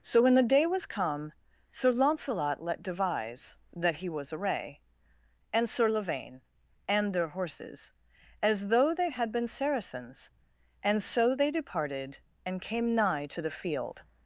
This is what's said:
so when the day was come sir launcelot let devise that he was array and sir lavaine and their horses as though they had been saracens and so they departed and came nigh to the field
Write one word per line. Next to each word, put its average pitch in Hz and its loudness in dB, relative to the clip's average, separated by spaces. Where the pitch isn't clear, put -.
so 233 4
when 254 6
the 254 8
day 269 6
was 349 0
come 151 -2
sir - 2
launcelot 240 0
let 170 -4
devise 170 -4
that 170 0
he 185 -6
was 151 -4
array 156 -4
and 226 2
sir 226 2
lavaine 139 -4
and 202 0
their 175 0
horses - -6
as 208 2
though 269 4
they 349 0
had 233 -4
been 233 -2
saracens 214 -4
and 208 2
so 240 4
they 285 2
departed 147 -4
and 185 -4
came 233 -2
nigh 170 2
to 156 -6
the 156 -2
field 139 -6